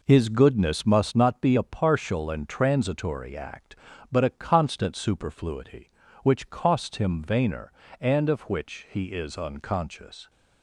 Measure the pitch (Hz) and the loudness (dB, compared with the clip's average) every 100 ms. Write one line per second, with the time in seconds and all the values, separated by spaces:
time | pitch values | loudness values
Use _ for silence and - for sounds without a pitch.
0 | - 139 113 107 143 120 85 78 - 104 | 6 6 6 4 6 6 0 0 4 4
1 | 98 113 123 - 139 123 - - 160 151 | 4 2 2 2 2 2 0 -2 0 0
2 | - 87 78 78 73 - 131 143 98 82 | -2 -6 -4 -6 -8 -2 0 0 -2 -4
3 | 82 69 62 71 67 - _ - - - | -6 -6 -10 -12 -12 -16 _ -20 -20 -20
4 | - 123 127 _ - 170 151 - 95 - | -2 0 0 _ 2 2 2 -2 -4 -4
5 | - 95 78 - 85 69 - 62 - _ | -4 -4 -6 -8 -8 -8 -12 -20 -20 _
6 | _ - 135 131 - - 170 165 - - | _ -2 0 0 -4 -2 0 0 -4 -2
7 | 101 82 78 113 123 64 55 _ - - | -2 -2 -2 0 0 -4 -12 _ -20 -6
8 | 127 143 151 147 - 90 - - - 101 | -2 0 0 -2 -4 -6 -6 -16 -10 -8
9 | 92 92 78 82 78 71 - 95 78 - | -6 -6 -8 -8 -10 -10 -6 -4 -4 -12
10 | - - - _ _ _ | -20 -20 -20 _ _ _